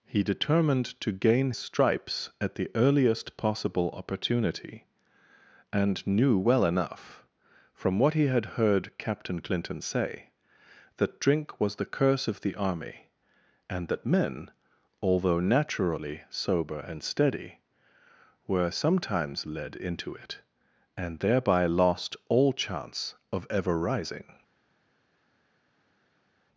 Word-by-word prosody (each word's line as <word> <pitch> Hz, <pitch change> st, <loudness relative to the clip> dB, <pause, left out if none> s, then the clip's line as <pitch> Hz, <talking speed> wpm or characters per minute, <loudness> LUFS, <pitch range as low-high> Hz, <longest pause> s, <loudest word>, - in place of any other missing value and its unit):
He 100 Hz, -2 st, +1 dB
determined 140 Hz, -, +2 dB
to 110 Hz, -, -1 dB
gain 115 Hz, +7 st, +3 dB
stripes -, -, 0 dB
at -, -, -3 dB
the -, -, -3 dB
earliest 125 Hz, -1 st, +3 dB
possible 105 Hz, -5 st, -1 dB
opportunity, 95 Hz, +1 st, -3 dB, 0.9 s
and 100 Hz, -2 st, 0 dB
knew 110 Hz, +3 st, +4 dB
well 120 Hz, +7 st, +4 dB
enough, 85 Hz, -1 st, -3 dB, 0.5 s
from 95 Hz, +2 st, -1 dB
what 145 Hz, +4 st, +5 dB
he 155 Hz, -2 st, +4 dB
had 125 Hz, -5 st, +1 dB
heard 105 Hz, -5 st, +1 dB
Captain 90 Hz, -2 st, -5 dB
Clinton 85 Hz, +1 st, -4 dB
say, -, -, -3 dB, 0.7 s
that -, -, -1 dB
drink 150 Hz, +2 st, +1 dB
was 105 Hz, -1 st, 0 dB
the -, -, -3 dB
curse 135 Hz, -1 st, +2 dB
of 110 Hz, -, -3 dB
the 100 Hz, -, -2 dB
army, 95 Hz, -5 st, -5 dB, 0.6 s
and 90 Hz, -2 st, -5 dB
that -, -, -3 dB
men, -, -, 0 dB, 0.5 s
although 90 Hz, -2 st, +3 dB
naturally 90 Hz, -, 0 dB
sober 80 Hz, -5 st, -1 dB
and 75 Hz, +1 st, -10 dB
steady, -, -, -1 dB, 0.9 s
were 90 Hz, -2 st, +1 dB
sometimes 155 Hz, -, 0 dB
led 75 Hz, 0 st, -8 dB
into 90 Hz, -2 st, -6 dB
it, -, -, -12 dB, 0.5 s
and 85 Hz, -3 st, -7 dB
thereby 100 Hz, -8 st, +4 dB
lost 90 Hz, +1 st, +2 dB
all 135 Hz, +3 st, +5 dB
chance 135 Hz, -, -4 dB, 0.2 s
of -, -, -4 dB
ever 85 Hz, -3 st, 0 dB
rising. 85 Hz, -, -4 dB
100 Hz, 115 wpm, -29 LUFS, 90-125 Hz, 0.9 s, what